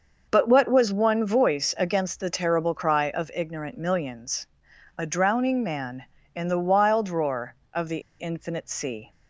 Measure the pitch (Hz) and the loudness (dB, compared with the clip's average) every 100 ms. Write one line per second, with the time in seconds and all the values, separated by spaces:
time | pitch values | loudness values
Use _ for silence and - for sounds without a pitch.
0 | _ _ _ 214 226 233 233 254 220 196 | _ _ _ 2 6 6 6 4 4 2
1 | 220 220 208 233 220 143 - - 180 196 | 2 2 2 4 2 2 -4 -2 0 0
2 | 190 - 185 - 175 165 165 160 160 151 | -2 -6 -6 -2 0 2 0 -2 0 2
3 | 147 - 160 - 160 160 151 - 170 185 | 0 -4 -6 -6 -6 -6 -8 -6 -2 -2
4 | 143 117 120 - - _ _ - - - | -2 -10 -10 -10 -10 _ _ -20 -18 -10
5 | 160 175 190 233 254 254 208 147 127 127 | -6 0 2 2 0 0 -2 -4 -6 -10
6 | - _ _ 170 170 180 180 196 208 220 | -16 _ _ -6 -2 -2 2 4 4 2
7 | 202 165 151 123 123 _ _ 170 160 160 | 0 -2 -2 -2 -8 _ _ -6 -4 -6
8 | - _ 170 165 - 165 - - 143 110 | -8 _ -8 -6 -6 -8 -8 -8 -6 -8
9 | - _ | -14 _